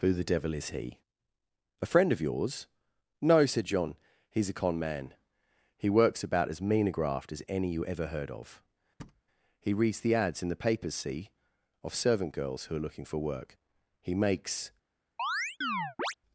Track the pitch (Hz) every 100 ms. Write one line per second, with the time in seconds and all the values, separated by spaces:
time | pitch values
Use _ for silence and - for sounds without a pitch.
0 | 95 90 87 85 78 76 - 67 60 -
1 | _ _ _ _ _ _ _ _ 101 170
2 | 190 95 73 64 107 - - _ _ _
3 | _ _ 151 165 143 120 90 98 80 -
4 | _ _ _ 113 95 - 92 82 80 73
5 | 65 - _ _ _ _ _ _ 104 104
6 | 113 - - 90 80 82 98 107 101 82
7 | 76 67 - 76 - 95 92 82 87 87
8 | 76 78 69 57 57 - _ _ _ _
9 | - _ _ _ _ _ 104 101 113 101
10 | 117 113 95 78 87 85 117 113 82 -
11 | 71 69 101 _ _ _ _ _ 82 -
12 | 123 110 85 76 69 65 - 78 76 -
13 | 69 78 76 67 - - _ _ _ _
14 | - 92 101 95 - - - _ _ _
15 | _ - - - - - 1077 1077 784 659
16 | - - _